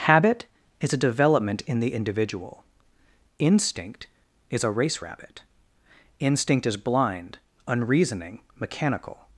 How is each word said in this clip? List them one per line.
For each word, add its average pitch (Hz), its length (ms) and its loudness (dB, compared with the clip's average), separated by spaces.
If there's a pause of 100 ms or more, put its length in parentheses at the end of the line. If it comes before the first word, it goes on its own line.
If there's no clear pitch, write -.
Habit 165 420 4 (320)
is 147 140 -2
a 147 40 0
development 127 680 2
in 120 120 0
the 117 140 0
individual. 104 680 -4 (760)
Instinct 147 720 0 (420)
is 123 140 -2
a 113 80 0
race 127 320 -2
rabbit. - 400 -16 (800)
Instinct 139 440 0
is 107 120 0
blind, 101 640 -2 (280)
unreasoning, 120 720 0 (180)
mechanical. - 680 -6 (120)